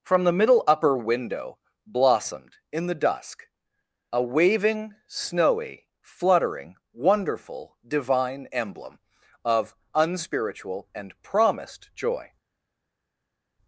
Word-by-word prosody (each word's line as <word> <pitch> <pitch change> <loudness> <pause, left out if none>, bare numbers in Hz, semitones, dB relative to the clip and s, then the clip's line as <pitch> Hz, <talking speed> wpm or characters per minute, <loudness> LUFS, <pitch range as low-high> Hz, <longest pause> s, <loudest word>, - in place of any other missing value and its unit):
From 185 0 +2
the 175 -1 +4
middle 220 +6 +6
upper 150 -3 +5
window 120 +1 -4 0.3
blossomed 125 - +1 0.2
in 165 +3 -3
the 175 - -2
dusk 155 - -3 0.6
a 120 - +1
waving, 210 - +2
snowy, 465 -1 -1
fluttering, 175 - 0 0.2
wonderful, 190 - -1
divine 135 -1 -1
emblem 120 -5 -6 0.5
of 115 -1 +1 0.2
unspiritual 170 +2 -2
and 95 -2 -12
promised 220 +3 0
joy. 480 +1 -4
155 Hz, 90 wpm, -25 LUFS, 125-195 Hz, 0.6 s, middle